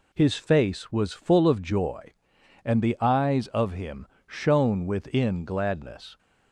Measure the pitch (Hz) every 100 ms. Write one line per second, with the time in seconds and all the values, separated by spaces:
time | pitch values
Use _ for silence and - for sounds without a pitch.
0 | _ - 147 - - 156 107 92 - 110
1 | 104 - - 175 165 117 85 101 82 -
2 | - _ _ _ _ _ 120 113 113 113
3 | 117 131 139 135 113 107 110 90 87 69
4 | - _ _ - - 147 127 98 90 101
5 | - 135 120 90 82 95 101 90 65 57
6 | - - _ _ _